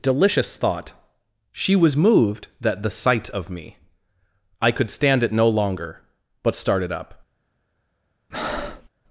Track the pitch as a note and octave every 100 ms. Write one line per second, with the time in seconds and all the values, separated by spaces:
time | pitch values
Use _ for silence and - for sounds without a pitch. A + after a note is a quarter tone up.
0 | C3+ C3 G3 D3 A#2 - A2 E2+ - -
1 | _ _ _ _ _ - - G3 E3 C#3
2 | F#3+ G#3 G#2 G#2+ - _ A#2 G2 G#2 -
3 | C3 B2 - G2+ F2 F2+ D#2+ - _ _
4 | _ _ _ _ _ _ A#2 - A2+ -
5 | C#3+ C3 A#2 G#2+ A2+ G#2+ G2+ F2+ E2 -
6 | _ _ _ _ A#2 - - F#2+ F2+ E2+
7 | - - _ _ _ _ _ _ _ _
8 | _ _ _ - - - - - _ _
9 | _